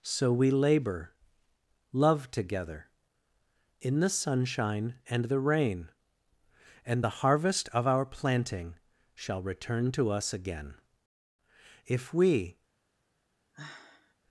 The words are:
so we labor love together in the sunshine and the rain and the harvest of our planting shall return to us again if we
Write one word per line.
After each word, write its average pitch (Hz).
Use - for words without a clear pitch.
so 123
we 131
labor 135
love 143
together 90
in 131
the 185
sunshine 123
and 120
the 135
rain 135
and 120
the 113
harvest 151
of 120
our 135
planting 120
shall 95
return 117
to 123
us 101
again 85
if 123
we 160